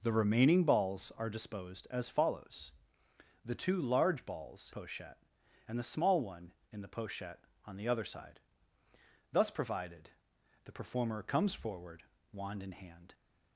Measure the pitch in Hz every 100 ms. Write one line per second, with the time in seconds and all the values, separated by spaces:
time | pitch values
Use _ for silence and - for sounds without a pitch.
0 | 117 110 104 110 135 180 151 117 95 95
1 | - - 113 107 - 104 90 92 - 123
2 | 123 - 160 92 - - - - _ _
3 | _ _ - _ 110 120 - 190 131 127
4 | 175 151 - 85 64 - - 90 87 -
5 | 82 - _ _ _ _ - 117 117 -
6 | 180 180 107 87 87 _ _ 107 98 -
7 | 110 - 90 87 _ _ - 98 113 117
8 | 104 - - - _ _ _ _ _ -
9 | - _ _ - - - 117 101 90 85
10 | - _ _ _ _ _ - - 113 131
11 | 117 107 - 143 202 - 110 90 87 85
12 | - _ _ 101 98 101 95 90 92 85
13 | 90 - _ _ _